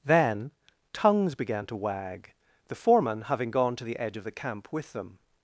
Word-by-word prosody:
Then 140 -7 +4 0.4
tongues 205 -7 +4
began 105 -5 -4
to 115 - -8
wag, 100 -3 -6 0.4
the - - -7
foreman 215 - +4
having 125 -3 -2
gone 125 0 +2
to 125 - -10
the 115 0 -6
edge 110 -2 -5
of 110 - -12
the 110 - -8
camp 115 -7 -8
with 155 -2 -7
them. - - -10
120 Hz, 190 wpm, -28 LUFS, 110-145 Hz, 0.4 s, Then